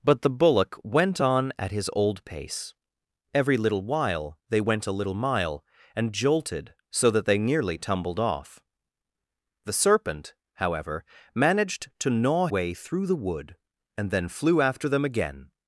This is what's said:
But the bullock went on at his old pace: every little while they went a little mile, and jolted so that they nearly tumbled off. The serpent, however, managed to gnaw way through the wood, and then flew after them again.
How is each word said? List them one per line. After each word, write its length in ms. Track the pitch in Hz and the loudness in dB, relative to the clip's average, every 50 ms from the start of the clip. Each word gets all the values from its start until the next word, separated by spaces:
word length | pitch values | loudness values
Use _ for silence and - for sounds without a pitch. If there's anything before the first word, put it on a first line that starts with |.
| - | 4
But 180 | 143 143 123 | 4 2 4
the 80 | - 143 | 2 0
bullock 500 | 127 123 160 160 135 98 95 _ - - - | 2 6 4 6 6 6 2 _ -2 -14 -10
went 380 | 107 104 151 180 196 180 - | 0 2 2 2 2 0 0
on 320 | 143 131 131 131 131 135 - - | 2 2 2 2 0 -2 -4 -6
at 120 | 98 98 | -6 -4
his 180 | 104 104 95 - - | -4 -4 -4 -2 0
old 320 | 104 104 104 104 - _ | 0 0 0 0 -4 _
pace: 480 | - - 76 71 - - - - - _ _ _ _ _ _ _ _ _ _ _ _ - | -12 -12 -12 -10 -10 -10 -12 -12 -14 _ _ _ _ _ _ _ _ _ _ _ _ 0
every 240 | 143 135 139 135 | 0 2 4 2
little 260 | 117 107 110 104 95 95 | 4 4 2 0 0 -2
while 540 | 110 143 160 147 107 87 78 76 76 78 _ _ _ | -2 -2 0 0 0 0 -2 -4 -6 -12 _ _ _
they 120 | 113 107 | 0 2
went 260 | 104 110 110 107 - | 2 2 0 0 -2
a 100 | 104 98 | -4 -4
little 160 | 98 101 98 92 | -2 -2 -2 -2
mile, 500 | 101 123 139 131 104 87 80 73 73 _ _ _ _ - _ _ | -2 -2 0 0 0 0 -2 -4 -8 _ _ _ _ -20 _ _
and 160 | 110 117 113 | -4 -4 -4
jolted 640 | 101 101 117 139 156 165 - - 90 73 - - _ _ _ _ | -4 0 2 2 2 2 0 -4 -8 -8 -10 -12 _ _ _ _
so 220 | - - - 120 | -4 2 4 4
that 140 | 104 110 95 | 4 4 2
they 120 | - 101 | 2 2
nearly 400 | 104 107 120 147 160 117 90 82 | 2 2 0 0 0 0 -2 -4
tumbled 420 | 78 - - 98 92 85 87 85 95 | -4 -4 -2 -2 -2 -2 -4 -2 -2
off. 420 | 117 110 85 69 69 - - - _ _ _ _ _ _ _ _ _ _ _ _ _ _ _ _ _ _ _ _ _ | 0 0 -2 -4 -6 -14 -20 -20 _ _ _ _ _ _ _ _ _ _ _ _ _ _ _ _ _ _ _ _ _
The 80 | 104 101 | -6 -2
serpent, 600 | - - 202 208 214 _ 90 78 76 - - _ _ _ _ _ | 2 4 4 4 4 _ -4 -8 -8 -10 -18 _ _ _ _ _
however, 500 | - 95 90 85 78 76 - 76 82 - _ - - - _ _ | -4 -2 -2 -2 -4 -6 -6 -8 -8 -10 _ -20 -20 -20 _ _
managed 560 | 117 135 160 185 208 214 185 - - - - _ _ | 0 2 2 2 2 -2 -2 -6 -12 -12 -18 _ _
to 100 | - 135 | -2 0
gnaw 380 | 120 113 117 131 156 175 185 165 | 0 2 2 2 2 0 0 0
way 240 | 104 95 90 87 | 0 -2 -2 -2
through 360 | 87 - - - 165 185 196 185 | -6 -8 -8 -6 -4 -4 -2 -2
the 140 | 190 151 | -2 -2
wood, 340 | 104 92 82 73 69 71 90 _ _ _ _ _ _ _ _ - | -2 -6 -6 -6 -8 -14 -20 _ _ _ _ _ _ _ _ -6
and 140 | 104 98 | -4 -2
then 160 | 101 95 87 85 | -2 -2 -2 -2
flew 340 | - - 143 160 175 156 | -6 0 2 2 4 4
after 260 | 139 131 131 - - 143 | 2 2 0 -2 -2 0
them 160 | 139 139 143 | 0 0 0
again. 460 | 143 123 110 87 73 69 69 69 - _ _ _ | 0 -2 -2 -2 -2 -6 -12 -20 -20 _ _ _